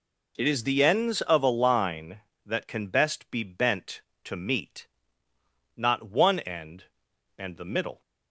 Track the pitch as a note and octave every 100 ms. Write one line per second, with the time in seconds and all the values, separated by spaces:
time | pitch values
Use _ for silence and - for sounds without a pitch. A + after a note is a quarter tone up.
0 | _ _ _ - C3+ C#3 A2+ C#3 C#3+ G#3
1 | A#3 A3 - D#3 C3 A#2 B2 A#2+ F#2+ D#2+
2 | D#2+ G#2+ _ _ G2+ A2 - A2+ G2+ C3
3 | D3+ - - A#2+ G2+ F2+ B2 G2 - -
4 | _ _ - F#2+ F#2+ B2+ D2 - - _
5 | _ _ _ _ _ _ _ - A#2+ A#2+
6 | G#2 A2 F#3 F#3 - F2 D#2 F2+ - _
7 | _ _ _ - F#2+ F2 F2 D3+ E3+ -
8 | _ _ _